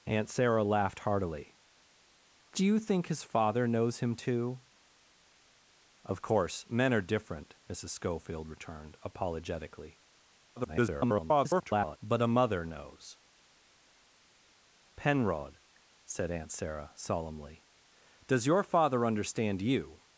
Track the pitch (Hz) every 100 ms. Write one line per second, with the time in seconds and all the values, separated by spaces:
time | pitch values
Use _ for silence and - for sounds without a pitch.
0 | - 107 104 - 123 113 104 104 98 -
1 | - 101 90 73 - - _ _ _ _
2 | _ _ _ _ _ - 190 214 220 185
3 | 170 156 - 117 107 113 120 117 117 120
4 | 120 113 - 120 120 127 - _ _ _
5 | _ _ _ _ _ _ _ _ _ _
6 | - 98 - 107 85 - - 117 131 113
7 | 87 107 - 80 - - - 92 92 -
8 | 92 80 - 80 78 76 - 78 78 -
9 | 92 - 92 82 82 82 76 - 78 -
10 | _ _ _ _ _ 120 127 - 113 71
11 | 120 104 80 147 139 185 - 107 92 71
12 | 107 117 117 120 127 92 82 76 73 -
13 | - - _ _ _ _ _ _ _ _
14 | _ _ _ _ _ _ _ _ _ -
15 | 147 143 107 78 71 - _ _ _ _
16 | - - 87 85 80 - 85 76 71 -
17 | - 90 80 78 73 80 _ _ _ _
18 | - - - 131 117 185 190 170 151 123
19 | 117 107 98 - 110 95 107 127 71 -
20 | -